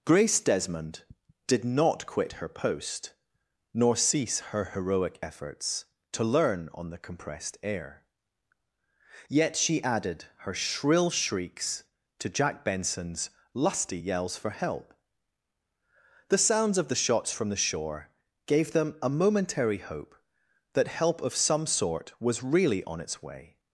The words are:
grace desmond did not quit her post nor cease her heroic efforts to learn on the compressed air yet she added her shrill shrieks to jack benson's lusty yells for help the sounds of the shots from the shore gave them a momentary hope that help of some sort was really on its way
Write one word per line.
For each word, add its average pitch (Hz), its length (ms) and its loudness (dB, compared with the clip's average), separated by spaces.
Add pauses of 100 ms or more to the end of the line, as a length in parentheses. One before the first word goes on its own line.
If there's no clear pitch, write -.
grace 202 360 6
desmond 85 640 0 (420)
did 113 180 2
not 135 440 2
quit - 340 -2
her 80 80 -6
post - 640 -4 (580)
nor 117 240 4
cease - 440 0
her - 340 -4
heroic 92 480 0
efforts - 600 -8 (300)
to 120 100 -2
learn 113 500 2
on 85 140 -10
the 85 100 -10
compressed - 640 -12
air 87 440 -8 (1200)
yet 151 280 2
she - 260 2
added 104 440 -2 (120)
her 95 160 -6
shrill 170 560 2
shrieks - 720 -4 (380)
to 104 100 -4
jack - 340 0
benson's 90 680 -4 (220)
lusty 135 440 -2
yells 90 400 -2
for - 140 -6
help 104 440 -6 (1300)
the 190 120 4
sounds 220 380 4
of 170 120 0
the - 120 0
shots - 300 2
from 107 180 -4
the 101 60 -2
shore 78 540 -4 (380)
gave 151 260 2
them 156 280 0
a 127 80 2
momentary 156 680 2
hope - 360 -10 (600)
that 127 160 2
help - 320 0
of - 160 -2
some 156 280 2
sort - 540 -2
was 117 240 0
really 135 400 2
on 82 160 -8
its - 240 -10
way 69 320 -14 (180)